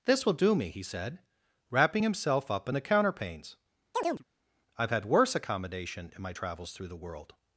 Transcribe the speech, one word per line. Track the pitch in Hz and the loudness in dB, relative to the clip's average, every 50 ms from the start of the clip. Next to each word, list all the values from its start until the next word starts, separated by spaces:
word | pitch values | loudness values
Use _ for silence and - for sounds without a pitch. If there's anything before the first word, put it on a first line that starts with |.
| _ | _
"This | - 262 262 - | 4 2 4 4
will | 220 180 | 0 2
do | 139 180 208 220 | 4 4 4 6
me," | 170 101 82 | 4 0 -2
he | - 98 92 | -6 -8 -10
said, | - - 92 90 120 165 - _ _ _ _ _ _ _ _ _ _ | -6 -6 -6 -6 -6 -8 -10 _ _ _ _ _ _ _ _ _ _
wrapping | 123 127 147 160 - 214 | 4 6 6 6 4 2
himself | 220 220 196 - - 156 135 139 - - | 0 0 0 0 0 2 2 2 0 -2
up | 104 98 - 127 | -4 -2 -2 -2
in | 135 | -4
the | 139 | -4
counterpanes. | - - 208 208 208 202 - - 107 90 82 76 - - - _ _ _ _ _ _ _ _ 480 - 339 320 - - _ _ _ _ _ _ _ _ _ _ | 0 4 4 4 4 2 0 -2 -6 -6 -6 -10 -14 -18 -20 _ _ _ _ _ _ _ _ -2 0 0 -2 -4 -8 _ _ _ _ _ _ _ _ _ _
"I've | - 117 110 | -4 -2 -2
had | 117 107 98 | -2 -4 0
worse | 104 143 202 262 247 - | 2 4 4 4 4 0
accommodation | 151 - - 107 95 92 90 90 92 90 85 - 90 87 85 - | -6 -4 -4 -4 -4 -4 -6 -6 -8 -8 -8 -8 -10 -12 -12 -12
in | - | -10
my | 95 92 | -10 -10
travels | 90 - - 90 85 85 87 - | -8 -6 -6 -6 -6 -8 -10 -14
through | - - 95 85 | -12 -12 -10 -10
the | 87 | -10
world. | 82 87 87 82 76 73 - - _ _ _ _ | -10 -10 -10 -10 -12 -14 -16 -20 _ _ _ _